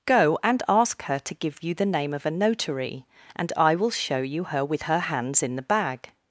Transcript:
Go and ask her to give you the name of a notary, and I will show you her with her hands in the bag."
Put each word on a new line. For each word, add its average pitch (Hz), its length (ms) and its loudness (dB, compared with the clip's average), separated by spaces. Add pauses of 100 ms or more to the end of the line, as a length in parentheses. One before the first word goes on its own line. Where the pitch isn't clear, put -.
Go 170 380 6
and 240 240 2
ask 226 360 2
her 139 160 -2
to - 140 -10
give 156 300 -6
you 170 100 -2
the 196 120 0
name 147 280 0
of 143 120 -6
a 151 60 0
notary, 160 720 -2 (300)
and 170 220 -4
I 160 180 6
will 208 160 0
show - 300 -2
you 143 240 -4
her 143 180 -2
with 147 200 -2
her 165 160 0
hands 180 440 -2
in 127 120 -4
the 131 60 -6
bag." 147 500 -2 (180)